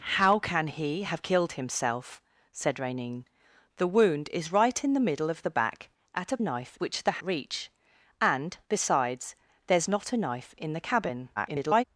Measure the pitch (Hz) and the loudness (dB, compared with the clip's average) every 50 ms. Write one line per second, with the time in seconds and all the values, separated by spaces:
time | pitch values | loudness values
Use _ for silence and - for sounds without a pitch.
0 | - - - - 196 190 208 214 - - 175 165 156 151 - 160 156 143 147 185 | -4 -2 0 4 6 4 4 4 2 -2 -2 -2 -2 -2 -4 -4 -4 -2 -2 -4
1 | 202 - 165 - - - 185 180 175 165 - - 127 123 - - 135 120 117 123 | -4 -6 -6 -6 -2 2 2 2 2 0 -4 -8 -6 -4 -4 0 0 0 0 -2
2 | 123 - - - _ _ _ _ _ _ _ - - 147 131 135 135 127 127 127 | -6 -12 -18 -20 _ _ _ _ _ _ _ -2 -2 -2 -2 0 -4 -4 -4 -4
3 | 120 120 120 123 127 _ _ _ _ _ _ _ _ _ _ - 180 180 180 226 | -6 -6 -8 -8 -10 _ _ _ _ _ _ _ _ _ _ -2 -2 2 6 6
4 | 226 190 151 147 151 - - 175 156 160 175 202 226 247 247 - - 277 277 277 | 6 6 4 0 -4 -4 -4 -6 -4 2 4 4 4 4 2 0 0 2 2 4
5 | 254 185 143 139 156 160 165 - - 170 - - 113 110 - - - _ _ _ | 4 2 2 0 -2 -2 -2 -2 -4 -2 0 0 0 0 -2 -8 -20 _ _ _
6 | _ _ - 180 180 - 269 240 226 170 127 120 127 - - - 175 - - - | _ _ -8 -8 -4 -4 -2 -2 0 -2 -2 -4 -6 -10 -8 -6 -6 -4 -4 0
7 | - 202 180 - - 180 185 147 - _ - - - - _ _ _ _ _ _ | 0 0 0 0 -4 -4 -4 -4 -4 _ -10 -10 -10 -12 _ _ _ _ _ _
8 | _ _ _ _ 226 196 147 - 143 175 - - _ _ 214 - - - 175 139 | _ _ _ _ 2 2 2 2 -2 -6 -8 -12 _ _ -4 -2 0 2 2 2
9 | 127 120 127 123 - - - _ _ _ _ _ _ - 185 175 165 - 202 202 | 2 0 -2 -6 -10 -16 -16 _ _ _ _ _ _ 2 2 2 4 2 -2 -2
10 | - - 254 233 190 131 120 127 - - - - - 156 156 165 - - 254 233 | -2 -2 -2 -2 -2 -2 -4 -6 -8 -14 -14 -10 -8 -6 -6 -6 -4 -2 -2 0
11 | - - 123 123 127 123 _ 107 - - 143 147 135 151 196 233 247 _ _ | 0 -2 -6 -6 -12 -8 _ -6 -4 -4 -4 -4 0 2 2 2 2 _ _